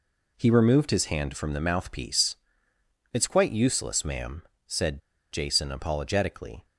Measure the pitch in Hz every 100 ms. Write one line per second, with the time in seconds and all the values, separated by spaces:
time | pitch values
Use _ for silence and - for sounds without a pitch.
0 | _ _ _ _ 120 117 113 139 147 98
1 | - 78 71 - 76 73 85 87 - -
2 | 120 - - - _ _ _ _ _ _
3 | _ 120 - 185 196 107 127 - 57 -
4 | 76 65 60 76 _ _ _ - 82 71
5 | _ _ _ - 71 - 71 67 82 73
6 | 71 101 95 - - 57 _